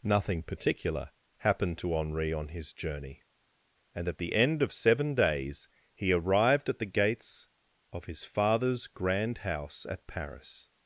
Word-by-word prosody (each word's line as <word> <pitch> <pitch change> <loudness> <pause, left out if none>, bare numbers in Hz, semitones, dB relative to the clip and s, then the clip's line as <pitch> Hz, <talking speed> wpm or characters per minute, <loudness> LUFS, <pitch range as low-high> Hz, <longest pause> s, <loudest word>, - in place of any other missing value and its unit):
"Nothing 105 -4 +2
particular - - -2 0.3
happened 85 -2 +1
to 85 -2 -1
Henri 80 0 -1
on 75 -1 -4
his 80 -1 -9
journey; 75 -3 -7 0.7
and 85 0 -6
at 85 - -2
the 85 -1 -3
end 145 +7 +5
of 140 - +2
seven 145 +6 +4
days 70 - +1 0.3
he 95 - +1
arrived 100 - +4
at - - -1
the 110 - -1
gates 105 +3 0 0.4
of - - -8
his - - -5
father's 115 +4 +1
grand 100 +6 -1
house 75 -3 -5
at - - -8
Paris. 70 0 -9
95 Hz, 150 wpm, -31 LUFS, 80-115 Hz, 0.7 s, end